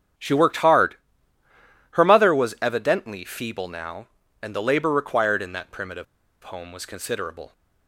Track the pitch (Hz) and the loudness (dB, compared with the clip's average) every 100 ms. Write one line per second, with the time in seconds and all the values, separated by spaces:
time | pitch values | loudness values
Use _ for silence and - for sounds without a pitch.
0 | _ _ - 143 160 - 160 147 92 - | _ _ -2 2 2 4 4 6 4 -2
1 | _ _ _ _ _ _ _ _ _ - | _ _ _ _ _ _ _ _ _ 2
2 | 175 214 208 143 117 107 120 117 110 180 | 6 8 6 4 0 -2 -4 -2 0 -2
3 | - 101 90 - 113 101 90 85 82 90 | -4 -14 -14 -10 -10 -8 -10 -10 -12 -14
4 | 117 _ _ _ 107 101 110 151 156 143 | -18 _ _ _ -8 -4 0 0 2 -2
5 | 139 120 107 104 92 92 - - 95 87 | 0 0 2 0 -4 -10 -12 -14 -12 -12
6 | 82 _ _ _ - 90 87 90 - 104 | -16 _ _ _ -16 -14 -14 -16 -14 -14
7 | - 110 85 80 73 _ _ _ | -8 -6 -6 -10 -18 _ _ _